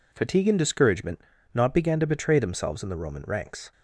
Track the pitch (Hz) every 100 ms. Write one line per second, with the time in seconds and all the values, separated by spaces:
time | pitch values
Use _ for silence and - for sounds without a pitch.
0 | _ - - 185 196 202 151 - 123 90
1 | 85 87 _ _ _ 120 123 175 165 160
2 | 156 147 - 151 107 - - - 101 85
3 | 82 71 - - - - - _